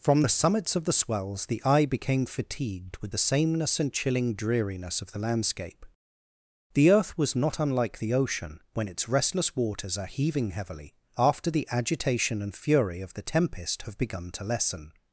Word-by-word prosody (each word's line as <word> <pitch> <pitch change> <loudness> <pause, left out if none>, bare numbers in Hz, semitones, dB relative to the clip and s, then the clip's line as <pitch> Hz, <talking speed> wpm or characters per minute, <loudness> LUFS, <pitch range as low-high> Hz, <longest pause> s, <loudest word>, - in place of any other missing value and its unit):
From 145 -1 +5
the 150 -4 +4
summits 185 - +3
of 170 - -3
the 170 - +1
swells, 100 -6 0
the 115 -2 -4
eye 145 +3 +6
became 130 -1 0
fatigued 95 - -7
with 105 - -9
the 105 - -8
sameness 160 +6 +2
and 140 -4 0
chilling 125 -4 0
dreariness 100 -5 -2
of 100 -1 -13
the 100 - -8
landscape. 110 -2 -2 0.9
The 150 +5 +8
earth 210 -2 +4
was 145 -5 +1
not 150 +6 0
unlike 130 -6 -1
the 110 +1 -3
Ocean, 110 - -1
when 110 -2 -3
its 95 +5 -3
restless 140 +9 +2
waters 105 - -2
are 95 -2 -7
heaving 140 -6 -1
heavily, 90 -6 -10 0.2
after - - +3
the 155 -4 -1
agitation 120 -3 0
and 100 0 -6
fury 100 - +1
of 95 -1 -12
the 105 - -9
tempest 155 - -1
have 110 -4 -12
begun 95 -7 -5
to 100 - -8
lessen. 100 -8 -2
120 Hz, 180 wpm, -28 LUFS, 100-145 Hz, 0.9 s, The